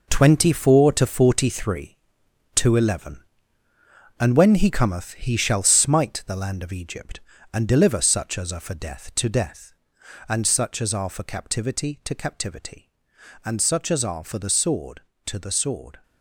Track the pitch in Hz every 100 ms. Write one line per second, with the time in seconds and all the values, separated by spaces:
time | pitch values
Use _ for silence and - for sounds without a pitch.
0 | _ - 139 156 175 143 - 135 147 -
1 | 127 - 127 - 127 - - 82 - _
2 | _ _ _ _ _ - 123 117 113 87
3 | 76 71 _ _ _ _ _ _ _ _
4 | _ _ 120 127 196 202 202 - 117 87
5 | - - 123 113 - 104 - - 139 156
6 | 127 - - 95 98 95 87 92 85 -
7 | - - - - - 110 110 131 196 104
8 | - 95 - - 90 87 - 76 78 67
9 | - - 117 117 92 - - _ _ _
10 | - - - 113 107 - 117 - 110 98
11 | 95 - - 95 - - 117 - 143 143
12 | - - 143 _ 101 82 - - _ _
13 | _ _ - - - 113 - 165 - 170
14 | 117 82 82 104 101 - 175 117 67 -
15 | _ _ - 101 95 - 143 95 62 -
16 | _ _